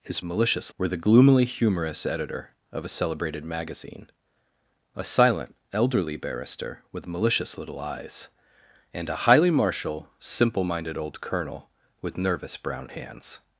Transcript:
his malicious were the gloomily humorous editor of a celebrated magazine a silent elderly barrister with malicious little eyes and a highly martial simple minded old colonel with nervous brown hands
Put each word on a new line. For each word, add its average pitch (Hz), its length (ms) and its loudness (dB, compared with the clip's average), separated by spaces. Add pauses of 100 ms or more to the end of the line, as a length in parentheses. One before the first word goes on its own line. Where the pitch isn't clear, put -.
his - 200 -4
malicious 90 540 0
were 92 100 0
the 85 100 -2
gloomily 127 480 8
humorous 87 600 0
editor 73 440 -4 (220)
of 78 120 -6
a 82 60 -6
celebrated 80 560 -2
magazine - 640 -8 (880)
a - 80 -8
silent 110 520 2 (160)
elderly 101 440 2
barrister 64 640 -6 (120)
with 87 160 -10
malicious 92 500 -2
little 76 220 -10
eyes 71 480 -8 (680)
and 85 160 -6
a 78 60 -4
highly 147 340 6
martial 92 580 0 (120)
simple 113 440 0
minded 82 340 -4
old 78 220 -8
colonel - 480 -6 (340)
with 87 160 -6
nervous 92 380 -2
brown - 340 -8
hands - 500 -12 (200)